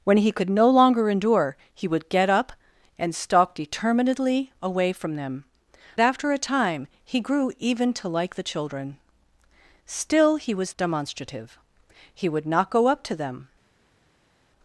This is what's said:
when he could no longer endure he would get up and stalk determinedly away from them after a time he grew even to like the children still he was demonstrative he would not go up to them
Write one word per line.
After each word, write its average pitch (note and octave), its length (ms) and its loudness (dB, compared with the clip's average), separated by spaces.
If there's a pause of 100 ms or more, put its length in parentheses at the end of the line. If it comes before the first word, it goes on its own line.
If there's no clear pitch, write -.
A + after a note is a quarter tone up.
when G3+ 140 4
he G#3+ 140 2
could F#3 180 -4
no G#3+ 200 4
longer B3+ 400 4
endure G3 460 0 (180)
he - 140 -8
would D#3+ 220 -2
get F#3+ 200 2
up G3+ 240 2 (440)
and E3+ 180 -4
stalk F3+ 400 2
determinedly B3+ 960 -2 (100)
away F3+ 320 -2
from D#3+ 220 -6
them C#3 280 -8 (560)
after C4 320 2
a C#4 80 0
time F#3 480 -2 (160)
he - 160 -4
grew C4 400 -2
even B3 340 0
to F#3+ 160 -8
like E3+ 280 -4
the F#3 80 -8
children C#3+ 540 -8 (880)
still D#4 520 2
he A#3+ 180 -4
was F#3 200 -6
demonstrative C#3+ 840 -6 (560)
he F#3+ 140 -4
would D3+ 180 -2
not E3 240 0
go A#3 180 4
up C#4+ 160 0
to - 120 -6
them C3+ 340 -10 (1160)